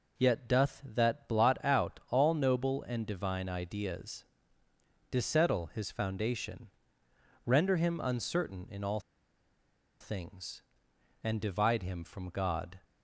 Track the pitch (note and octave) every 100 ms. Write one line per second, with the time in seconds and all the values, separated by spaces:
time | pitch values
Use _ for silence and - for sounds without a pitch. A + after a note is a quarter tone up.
0 | _ _ B2+ A#2 A2+ B2+ C#3 - C3 A2+
1 | A#2 A#2 - A2 A#2+ C3 C#3 C3 F2 -
2 | _ B2+ D3+ D#3+ C3+ B2+ C3+ C3+ - A#2
3 | A2 F#2+ F#2+ F#2 F#2 F2+ F2+ G#2 G2+ E2+
4 | - - _ _ _ _ _ _ _ _
5 | _ B2+ - D#3 E3 G2+ E2 - G#2 -
6 | G2 F#2+ A2 A#2+ - F#2+ G2 _ _ _
7 | _ _ _ _ - C3 F#3+ F3+ E3+ E3+
8 | B2+ B2 - F3 E3+ F#2+ F2+ G2+ G2+ G#2
9 | - _ _ _ _ _ _ _ _ _
10 | - G2+ E2 F#2 - - _ _ _ _
11 | _ _ A2+ A2 G#2 F#2+ G#2+ A#2 F#2 F2+
12 | E2+ - F#2 G2 F#2 E2 E2+ F#2+ _ _